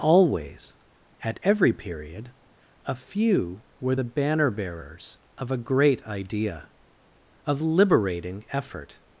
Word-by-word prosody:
Always, 155 - +4 0.5
at 115 - -4
every 200 - +5
period, 90 +6 -11 0.5
a - - -2
few 130 - 0 0.2
were 130 0 +1
the 130 0 0
banner 145 +2 +2
bearers 90 -6 -8 0.2
of 130 -1 -6
a 130 - 0
great 135 +2 +3
idea, 100 -5 -5 0.8
of 145 +2 0
liberating 105 - +3
effort. 140 0 -7
125 Hz, 110 wpm, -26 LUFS, 95-145 Hz, 0.8 s, every